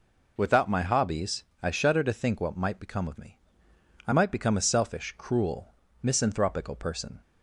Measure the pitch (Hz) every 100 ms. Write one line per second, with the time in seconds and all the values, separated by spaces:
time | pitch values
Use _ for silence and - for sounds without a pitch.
0 | _ _ _ - 98 123 117 95 87 127
1 | 104 78 92 - _ _ 90 - 147 156
2 | 131 113 123 101 85 71 95 98 - 104
3 | 85 - - _ _ _ _ _ _ _
4 | - 143 196 - 113 101 - 117 113 85
5 | - - - 123 92 69 - _ _ _
6 | 123 131 110 104 98 85 - - 87 78
7 | - 62 _ _